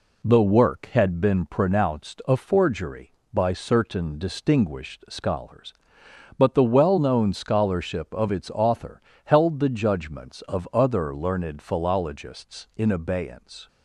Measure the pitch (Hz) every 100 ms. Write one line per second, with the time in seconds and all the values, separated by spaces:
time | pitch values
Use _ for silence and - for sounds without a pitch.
0 | _ _ 107 117 101 107 107 65 - 123
1 | 98 87 104 95 82 - 95 101 92 76
2 | - - - 131 - 196 180 95 82 65
3 | 62 _ _ 98 92 92 - 117 110 95
4 | 82 76 92 - - 147 85 67 - -
5 | - - - 76 58 - - _ _ _
6 | - - - - 131 - 120 127 165 190
7 | 143 123 107 92 - 107 104 90 - 85
8 | 76 92 107 95 - 107 113 117 - -
9 | _ _ - 151 165 143 143 117 110 98
10 | 78 69 64 - - 98 87 117 135 110
11 | 76 69 87 92 85 73 - 87 87 95
12 | 82 71 - - - - - - 110 92
13 | 80 92 71 62 _ - - _